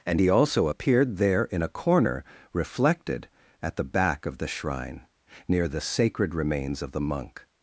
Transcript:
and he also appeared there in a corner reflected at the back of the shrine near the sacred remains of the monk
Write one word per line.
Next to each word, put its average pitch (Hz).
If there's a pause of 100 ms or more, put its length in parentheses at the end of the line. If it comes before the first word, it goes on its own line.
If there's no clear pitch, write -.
and 87
he 92
also 101
appeared 123
there 98
in 87
a 82
corner 117 (300)
reflected 85 (340)
at 80
the -
back 80
of 69
the 78
shrine 65 (480)
near 87
the 76
sacred 107
remains 73
of 69
the 73
monk 73 (180)